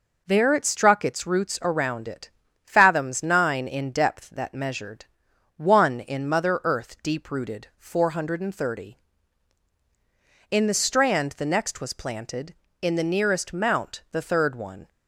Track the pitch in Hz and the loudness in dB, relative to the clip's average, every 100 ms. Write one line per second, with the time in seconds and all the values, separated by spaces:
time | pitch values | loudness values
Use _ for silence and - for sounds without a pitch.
0 | _ _ - 202 247 294 - - 214 208 | _ _ 0 2 4 2 -2 4 6 6
1 | 143 - 170 185 196 - 175 156 135 120 | 0 -4 -2 -2 -2 -4 -2 0 -2 -4
2 | 113 - - _ _ _ _ 214 190 160 | -10 -12 -18 _ _ _ _ 8 8 6
3 | 135 127 160 175 170 135 127 135 139 139 | -2 -4 0 2 2 0 -4 -6 -4 0
4 | 147 - - - 127 135 139 127 104 107 | 0 0 -16 -10 -10 -6 -6 -8 -12 -16
5 | - _ _ _ _ - 156 214 160 120 | -20 _ _ _ _ -6 4 6 4 0
6 | - 135 139 160 180 180 165 127 - - | -6 -6 0 0 0 0 0 -2 -6 -8
7 | 156 156 - 139 117 107 - _ - 170 | -6 -6 -6 -6 -6 -10 -14 _ -6 0
8 | 170 165 156 165 196 - 135 113 101 - | 0 -2 -4 -4 -6 -4 -4 -4 -12 -18
9 | _ _ _ _ _ _ _ _ _ _ | _ _ _ _ _ _ _ _ _ _
10 | _ _ _ _ _ 214 214 196 - 262 | _ _ _ _ _ 0 2 0 0 2
11 | 269 175 143 - 147 185 - - 131 - | 2 2 -2 -4 -2 -2 -2 -10 -12 -10
12 | 135 110 117 123 156 - _ _ 175 170 | -10 -10 -10 -10 -12 -18 _ _ -2 0
13 | 165 185 208 185 - 175 226 160 - - | 0 0 0 0 -4 -4 0 0 -4 -16
14 | _ 160 - 170 151 127 98 95 - _ | _ -8 -2 0 0 -2 -12 -14 -20 _